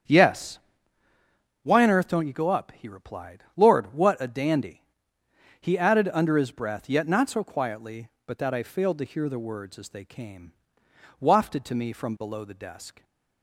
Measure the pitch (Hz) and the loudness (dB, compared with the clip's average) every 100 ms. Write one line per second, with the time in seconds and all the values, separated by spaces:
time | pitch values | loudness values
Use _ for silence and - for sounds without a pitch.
0 | - 156 156 - - - _ _ _ _ | 4 6 6 4 -14 -18 _ _ _ _
1 | _ _ _ _ _ _ 135 220 233 185 | _ _ _ _ _ _ 2 4 6 4
2 | 175 165 151 131 160 180 - - 113 95 | 2 -2 -2 -4 -2 -2 -6 -18 -18 -16
3 | - 95 87 87 _ - 220 156 98 139 | -14 -14 -14 -20 _ 6 6 6 0 2
4 | 196 165 127 123 147 156 98 73 _ _ | 2 2 -6 -4 0 0 -2 -12 _ _
5 | _ _ _ _ _ _ - 175 180 220 | _ _ _ _ _ _ -2 0 4 4
6 | 190 160 165 151 131 - 107 104 - 139 | 2 0 2 2 0 -4 -6 -6 -2 -2
7 | 156 196 269 - - - 123 110 110 113 | 0 0 0 -4 -6 -6 -6 -6 -12 -14
8 | 113 _ - 120 135 123 113 - 190 156 | -14 _ -14 -6 -4 -4 -6 -4 -2 -2
9 | 131 160 151 127 113 107 98 - 98 104 | -6 -6 -4 -6 -8 -10 -12 -16 -16 -16
10 | 95 - 113 95 85 _ _ _ _ _ | -16 -16 -14 -16 -20 _ _ _ _ _
11 | - _ 139 208 - 147 - 123 117 110 | -20 _ 2 2 2 -8 -6 -6 -6 -8
12 | 123 110 107 107 104 95 98 82 - _ | -8 -8 -8 -10 -12 -14 -16 -16 -20 _
13 | _ _ _ _ | _ _ _ _